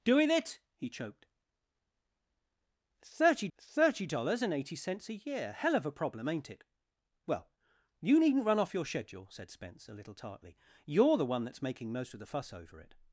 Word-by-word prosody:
"Do 245 +2 +6
with 305 +1 +6
it!" 325 -1 +1 0.2
he - - -8
choked. - - -12 1.8
"Thirty 315 -10 +3
thirty 300 -10 +2
dollars 180 +9 -1
and 215 - +1
eighty 140 +3 -4
cents 185 +4 -6
a 220 - -6
year. 265 +6 -6
Hell 320 0 +1
of 245 - +1
a 150 - -3
problem, 140 -4 -5
ain't 155 -3 -4
it?"" - - -18 0.6
Well, - - -3 0.5
you 300 +4 +6
needn't 275 -5 +4
run 215 0 +4
off 200 0 0
your 175 -4 -1
schedule," 95 -7 -8
said - - -15
Spence, - - -16
a - - -15
little 105 0 -16
tartly." - - -15 0.3
You're 230 - +5
the - - +1
one 125 -2 -2
that's 125 - -12
making 125 -3 -6
most 125 0 -6
of 115 - -15
the 105 - -14
fuss 145 0 -7
over 85 -1 -17
it." - - -25
175 Hz, 190 wpm, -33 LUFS, -, 1.8 s, Do